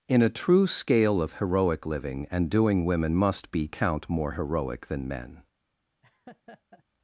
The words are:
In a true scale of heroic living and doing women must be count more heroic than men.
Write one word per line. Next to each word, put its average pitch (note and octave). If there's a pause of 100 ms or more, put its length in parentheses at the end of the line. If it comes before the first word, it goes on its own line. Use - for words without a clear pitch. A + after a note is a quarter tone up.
In B2
a A#2
true F#3
scale G#2+
of D#2+
heroic F2+
living C#2
and F2
doing G#2
women E2
must G2
be D#2
count E2
more D#2
heroic D2
than C2+
men. C2 (1600)